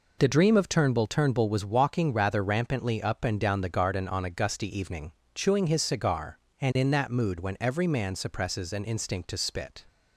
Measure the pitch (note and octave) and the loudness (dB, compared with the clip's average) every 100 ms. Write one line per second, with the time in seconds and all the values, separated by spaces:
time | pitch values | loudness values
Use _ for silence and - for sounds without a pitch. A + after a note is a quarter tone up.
0 | _ _ C3+ C#3 G3 G#3+ F3+ E3+ C#3+ A#2+ | _ _ 4 6 6 6 4 2 4 2
1 | G#2+ - C#3+ A#2+ G#2+ G#2+ G2 A#2 C#3+ - | 0 2 2 2 2 0 0 2 2 2
2 | D#3+ A2 G#2 G#2+ G2 G#2 A#2+ B2+ A#2 A2 | 0 2 2 2 2 0 0 -2 -2 -2
3 | G#2 A2 B2 G#2 G#2 G2 F#2 G2 F#2 F#2+ | -2 -2 -2 0 0 0 -2 0 0 0
4 | F#2+ F#2+ F#2 F2 G#2 - G2+ G2+ F#2+ E2 | -2 -4 -4 -2 -4 -2 -6 -6 -6 -8
5 | D#2 _ _ - G3 G3+ E3+ D#3+ - B2 | -10 _ _ -2 0 2 2 0 0 0
6 | G2+ D#2+ D2+ - _ _ C3+ B2+ C3+ C#3+ | 0 -2 -6 -16 _ _ 0 2 2 2
7 | C3+ B2 A2 F2 F#2+ G2 A#2+ D3 F3+ C3+ | 0 0 0 -2 -6 -2 -2 0 0 0
8 | G2 F#2+ F2+ - F#2 - F2 G2+ G#2 A2+ | -2 -4 -8 -4 -4 -4 -6 -6 -4 -4
9 | - F#2+ - F#2 - - C#2 - - _ | -4 -6 -6 -6 -4 -6 -10 -14 -20 _
10 | _ | _